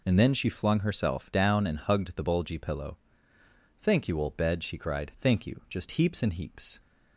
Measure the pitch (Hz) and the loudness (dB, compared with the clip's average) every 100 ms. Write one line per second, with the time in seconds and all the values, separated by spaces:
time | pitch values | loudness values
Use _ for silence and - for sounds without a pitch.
0 | 95 92 123 135 - - 104 107 107 - | 4 6 6 4 0 0 0 2 0 0
1 | 78 67 - 95 98 104 98 76 - 104 | -2 -2 -2 2 4 2 0 -2 0 0
2 | 85 82 82 87 82 82 - 73 73 76 | 0 -4 0 0 0 -6 -4 -6 -6 -12
3 | _ _ _ _ _ _ _ _ - 185 | _ _ _ _ _ _ _ _ 0 2
4 | - 78 73 - 82 85 - - 82 73 | 2 -2 -2 0 0 0 -4 -8 -4 -4
5 | 76 - 131 107 - - - 92 - - | -6 -2 0 0 -2 -14 -10 -8 -6 0
6 | 170 - 113 85 85 - - - _ _ | 0 0 -4 -4 -10 -10 -12 -12 _ _
7 | _ | _